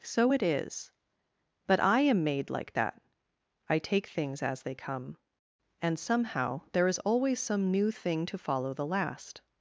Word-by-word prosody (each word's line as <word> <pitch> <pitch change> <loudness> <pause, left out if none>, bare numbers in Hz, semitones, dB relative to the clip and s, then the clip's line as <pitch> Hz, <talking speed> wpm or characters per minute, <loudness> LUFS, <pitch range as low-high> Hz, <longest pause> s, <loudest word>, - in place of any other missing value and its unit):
So 240 +3 +3
it 275 - +3
is; - - -1 0.8
but 190 -1 +5
I 240 - +5
am 260 - +5
made 140 -2 -1
like - - -5
that; - - -1 0.7
I 155 - +4
take 195 +6 0
things 145 -3 -4
as 130 -1 -3
they 130 - -6
come, 130 0 -8 0.6
and 165 -1 0
somehow 230 +7 -1
there 180 0 +4
is 185 -1 +1
always 250 +5 +1
some 205 -6 0
new 205 +3 +3
thing 170 -5 -2
to 195 - -6
follow 135 -5 -2
the 145 +2 -4
last. 190 +3 -3
180 Hz, 170 wpm, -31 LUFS, 145-220 Hz, 0.8 s, but